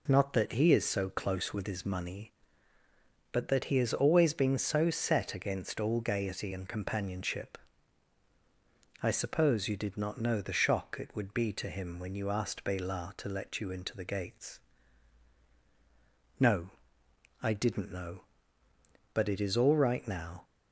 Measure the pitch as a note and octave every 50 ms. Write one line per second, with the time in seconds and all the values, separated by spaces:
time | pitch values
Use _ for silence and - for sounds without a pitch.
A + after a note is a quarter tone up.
0 | _ - C3+ C#3 C#3 - - B2 G#2+ - - A#2 D3+ F3 D3 G#2+ - - - G#2
1 | F#2+ F#2+ - - - G#2 F#2+ F#2+ - - - G2+ F#2 G#2 F#2 F#2 - G2+ F#2+ F2+
2 | F2 F2 F#2 G2 G#2+ - _ _ _ _ _ _ _ _ _ _ _ _ _ _
3 | _ _ _ _ _ _ - B2+ B2+ - C#3 C3 - - C#3+ B2 B2 A2 D3 -
4 | C#3 D3 E3+ F3 E3+ D#3 D3 - C3+ C3 C3+ C3 - - - D3+ E3 E3+ D#3 -
5 | - - E3 B2 G2 - - F#2 - G#2 G2 F#2+ F2+ - - - G#2+ G#2+ A#2 A#2
6 | A#2 - G#2 G2+ G2 F#2+ F2+ - - F#2+ F#2 F2+ F#2 - - A2 G2 - - G#2+
7 | G2+ F#2+ F2+ F#2 F#2 - - - - _ - - - - _ _ _ _ _ _
8 | _ _ _ _ _ _ _ _ _ _ _ _ _ _ _ _ _ _ _ -
9 | - A#2 G#2+ - - - - - D#3+ D3 A#2+ G#2+ - - G#2 G2 G#2+ G2+ - G#2
10 | G#2 G#2 - - A2+ A#2+ A#2 G#2 G2 - - - - - B2+ - - - - -
11 | - - - G#2+ G2+ G2 - A#2 A#2 A2 G2+ - - F#2+ E2 G2 F#2 F2 E2+ F2
12 | F2+ F#2 G2 G2+ G2 G2 G2+ G#2+ G#2 - - - - - G2 F#2+ F2+ F#2 F#2+ F#2
13 | E2+ E2+ - - - G#2+ G2 F#2+ - - - - G#2+ F#2+ F#2 F#2 F2+ - - G2+
14 | F2+ - G2+ G2 F2+ - - _ - - - - _ _ _ _ _ _ _ _
15 | _ _ _ - - _ _ _ _ _ _ _ _ _ _ _ _ _ _ _
16 | _ _ _ _ _ _ _ _ C3+ A#2+ G#2 F2 F2 F#2 - _ _ _ _ _
17 | _ _ _ _ _ _ _ _ - A#2 A2 G2+ - A#2+ - - F2+ F2 F#2 F2+
18 | F2+ E2+ F2 - - _ _ _ _ _ _ _ _ _ _ _ _ _ _ _
19 | _ _ _ A2+ G#2 G#2 G2+ F#2 G#2 G2 G2 A#2 B2 C#3 D#3 D3+ C#3 A#2+ B2 -
20 | - A2+ F#2+ E2+ E2 E2 E2+ F2+ - _ _ _ _ _